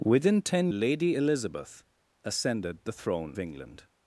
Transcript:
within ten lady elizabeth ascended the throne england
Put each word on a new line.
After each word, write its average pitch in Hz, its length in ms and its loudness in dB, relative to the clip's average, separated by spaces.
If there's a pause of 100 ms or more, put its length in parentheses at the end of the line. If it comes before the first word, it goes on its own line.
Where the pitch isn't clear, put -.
within 151 380 4
ten 180 300 2
lady 139 460 0
elizabeth 120 680 -2 (420)
ascended 101 600 -2
the 110 80 -6
throne 82 440 -2
england 71 460 -10 (240)